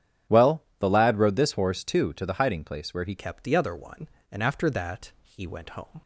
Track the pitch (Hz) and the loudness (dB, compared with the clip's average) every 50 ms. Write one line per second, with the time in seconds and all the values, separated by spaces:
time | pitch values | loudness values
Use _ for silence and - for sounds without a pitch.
0 | _ _ _ _ _ _ 104 113 120 139 160 156 _ _ _ _ - 95 98 107 | _ _ _ _ _ _ 6 8 8 6 4 0 _ _ _ _ 0 4 6 6
1 | 110 120 110 101 107 104 98 101 101 - - - 95 92 92 - - - - 180 | 6 6 4 4 2 2 4 2 0 0 0 -2 0 0 -2 -4 -6 -2 -2 0
2 | 139 82 71 - - 82 92 - 139 131 95 78 71 - 76 76 76 - - 87 | 0 -2 -4 -6 -6 -6 -2 0 0 0 0 -4 -8 -10 -10 -10 -10 -8 -8 -6
3 | 90 98 98 - - 90 85 - - 123 139 180 151 98 87 - - - - - | -6 -6 -8 -8 -10 -12 -12 -10 -4 -2 0 0 0 -2 -8 -10 -14 -18 -16 -16
4 | 160 - _ _ _ _ - 104 110 127 - - 180 156 117 101 87 87 90 - | -16 -18 _ _ _ _ -8 -2 -2 -2 -2 0 -2 -2 -2 -2 -6 -6 -10 -12
5 | - - _ _ _ _ _ - 95 85 - 82 82 - - - - _ - 165 | -14 -20 _ _ _ _ _ -12 -10 -10 -10 -12 -14 -14 -14 -14 -14 _ -18 -20
6 | _ | _